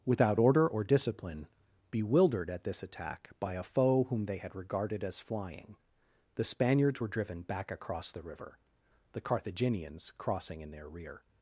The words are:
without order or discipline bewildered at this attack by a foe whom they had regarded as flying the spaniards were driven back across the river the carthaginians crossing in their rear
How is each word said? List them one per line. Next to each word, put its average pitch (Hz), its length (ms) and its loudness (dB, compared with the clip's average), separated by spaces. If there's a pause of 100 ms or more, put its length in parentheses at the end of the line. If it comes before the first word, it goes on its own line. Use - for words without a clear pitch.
without 113 340 6
order 135 280 8
or 107 160 -2
discipline 82 640 0 (440)
bewildered 113 580 2
at 90 140 -6
this - 180 -4
attack - 580 -10
by 95 140 -2
a 90 100 -4
foe 131 440 4
whom 113 200 -2
they 98 120 -4
had - 180 -12
regarded 101 480 -4
as 92 160 -4
flying 101 560 -8 (600)
the - 100 -2
spaniards 135 560 4
were 117 80 -2
driven 98 340 -4
back 95 300 -6
across 87 400 -6
the 85 100 -10
river 78 380 -14 (540)
the 110 80 -6
carthaginians 98 960 -2
crossing 87 440 -4
in 78 80 -12
their 76 180 -14
rear 78 360 -14 (180)